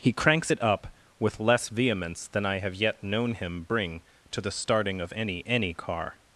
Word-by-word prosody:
He 125 Hz, -4 st, +4 dB
cranks 155 Hz, +6 st, +5 dB
it 155 Hz, -, +2 dB
up 105 Hz, -4 st, +3 dB, 0.3 s
with 110 Hz, 0 st, -1 dB
less 120 Hz, +2 st, +4 dB
vehemence 105 Hz, -8 st, 0 dB
than 100 Hz, -1 st, -1 dB
I 95 Hz, 0 st, +1 dB
have 95 Hz, -1 st, -5 dB
yet 110 Hz, 0 st, +1 dB
known 115 Hz, +4 st, 0 dB
him 85 Hz, -3 st, -7 dB
bring 90 Hz, -6 st, -2 dB, 0.3 s
to -, -, -4 dB
the -, -, -3 dB
starting 100 Hz, -4 st, +1 dB
of 85 Hz, -, -6 dB
any 105 Hz, -6 st, -3 dB
any 115 Hz, -7 st, +2 dB
car. -, -, -6 dB
105 Hz, 200 wpm, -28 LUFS, 95-115 Hz, 0.3 s, cranks